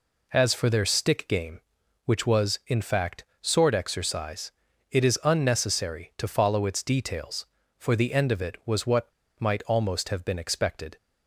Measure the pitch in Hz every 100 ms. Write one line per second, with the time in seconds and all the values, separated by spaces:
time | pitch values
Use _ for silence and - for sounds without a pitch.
0 | _ _ _ 131 127 - 123 113 98 -
1 | - 151 - 98 82 82 _ _ _ _
2 | - 113 120 110 101 - - 120 - 101
3 | 90 - - _ - - 160 104 - -
4 | 87 87 78 76 - _ _ _ _ 135
5 | 127 - 147 160 131 120 104 - 90 82
6 | 82 - 110 - 104 104 101 - - 131
7 | - 82 - - - _ _ _ - 113
8 | 120 135 139 98 87 - - 107 - 120
9 | - _ _ _ 110 104 - 117 104 90
10 | - 98 95 87 82 - 92 - 76 -
11 | _ _